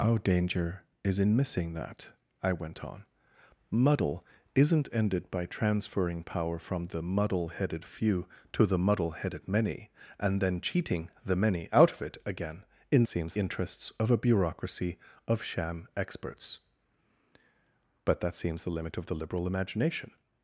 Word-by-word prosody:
"Our 115 0 +5
danger 90 -2 +1 0.2
is 95 -1 +1
in 105 +2 +5
missing 105 -11 +1
that," 80 - -8 0.3
I 95 0 +2
went 80 -2 -8
on. - - -11 0.6
"Muddle 125 - +3 0.3
isn't 145 +2 +5
ended 105 -6 0
by 90 -1 -2
transferring 100 -4 0
power 85 -1 -3
from 85 +1 -4
the 85 -2 -5
muddle 95 -1 +1
headed 85 -1 -4
few 95 -5 0 0.3
to - - +6
the 95 -3 +2
muddle 90 -3 +3
headed 80 - -6
many, 105 +2 0 0.3
and 100 0 +1
then 95 -2 +1
cheating 90 - -1
the 95 - +1
many 95 -3 +1
out - - +9
of - - -16
it - - -6
again 80 +3 -6 0.3
in 135 -5 +7
seems 85 -3 -2
interests 95 -4 -2
of 110 +2 +1
a 120 - +6
bureaucracy 90 -5 +1 0.3
of - - +1
sham 85 0 -4
experts. - - -4 1.4
But - - +2
that 85 0 -2
seems 85 -1 -2
the - - -3
limit 80 -1 -5
of 85 - -5
the 90 - -3
liberal 85 +3 -4
imagination. 95 - -1
90 Hz, 155 wpm, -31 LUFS, 85-105 Hz, 1.4 s, out